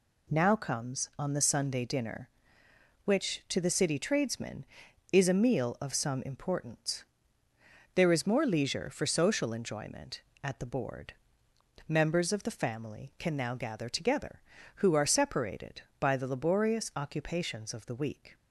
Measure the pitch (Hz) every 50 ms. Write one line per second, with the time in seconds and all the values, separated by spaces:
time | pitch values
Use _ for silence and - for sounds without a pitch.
0 | _ _ _ _ _ - 147 156 170 196 220 214 - - 131 113 117 123 131 -
1 | - - _ - 143 143 143 147 - - - 143 139 139 131 127 123 120 - 135
2 | 113 110 - - 123 _ _ _ _ _ _ _ _ _ _ _ _ _ _ _
3 | _ - 196 190 - - - - _ _ - 190 165 180 - - 190 160 151 135
4 | - - 285 285 294 240 - - - - - - 139 _ - - - - _ _
5 | _ - - 190 190 180 185 190 220 254 233 147 123 120 - - 143 135 - -
6 | - 151 131 131 - 135 135 - - - 180 - - 120 110 _ _ - - -
7 | - _ _ _ _ _ _ _ _ _ _ _ _ - - - - _ _ 180
8 | 185 175 170 160 - 190 214 285 330 262 175 151 139 135 - 98 - 131 - -
9 | 151 139 - - 165 202 214 - 151 117 113 117 117 - 110 107 - - - -
10 | - 131 - - _ _ _ _ - 143 135 _ 135 120 - 135 107 - - 64
11 | 82 - - _ _ _ _ _ _ _ _ _ _ _ _ - - - 156 160
12 | 156 156 156 175 175 170 208 202 - 233 - - - 123 110 113 113 110 107 104
13 | 127 139 _ _ - 175 151 139 127 120 127 120 131 113 110 107 117 120 - -
14 | 165 240 285 277 - - - - _ _ - - - - _ - - 190 156 147
15 | 147 143 - 285 285 - - 156 120 98 82 - - - - - - _ _ _
16 | 151 139 135 127 135 127 135 127 139 165 185 202 214 220 226 226 - - _ 151
17 | 143 - - 151 - - 165 175 165 - - 110 110 - - 113 - - 123 117
18 | 151 131 - _ _ - - _ _ _